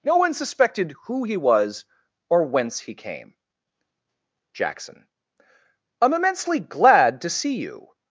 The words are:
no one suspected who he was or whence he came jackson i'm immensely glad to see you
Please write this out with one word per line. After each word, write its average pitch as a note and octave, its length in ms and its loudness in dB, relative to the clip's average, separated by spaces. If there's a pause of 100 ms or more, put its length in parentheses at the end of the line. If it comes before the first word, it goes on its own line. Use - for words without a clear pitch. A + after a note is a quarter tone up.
no D#4+ 140 2
one F4+ 160 2
suspected G#3+ 680 -2
who B3+ 200 -6
he G#3+ 140 -4
was G#2+ 480 2 (440)
or E3+ 140 2
whence B2 360 -2
he - 140 -14
came C#2+ 420 -14 (1160)
jackson - 540 -8 (920)
i'm B3+ 120 2
immensely F4 460 -2
glad D3+ 640 4
to E3+ 80 -6
see C#4+ 260 -4
you E2+ 400 -10 (140)